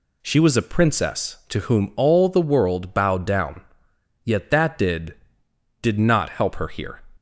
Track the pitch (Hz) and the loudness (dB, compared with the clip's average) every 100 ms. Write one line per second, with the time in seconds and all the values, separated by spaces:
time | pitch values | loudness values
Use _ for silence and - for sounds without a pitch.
0 | _ _ - 143 160 117 - - 165 - | _ _ -2 2 4 2 -2 0 2 2
1 | 80 - - - _ 107 - 113 101 - | -4 -4 -12 -14 _ -8 0 0 0 0
2 | 139 170 185 185 156 139 92 90 90 - | 2 4 4 2 2 2 2 -2 -4 -2
3 | 98 95 87 98 76 87 - _ _ _ | 0 -2 -2 -2 -2 -8 -20 _ _ _
4 | _ _ - 104 - 147 160 - 95 80 | _ _ -4 -2 0 0 0 0 -2 -2
5 | 80 - _ _ _ _ _ _ 117 104 | -8 -16 _ _ _ _ _ _ -2 2
6 | 113 110 80 - 101 - 80 - - - | 2 2 0 -2 -2 -2 -8 -8 -12 -14
7 | - - | -20 -20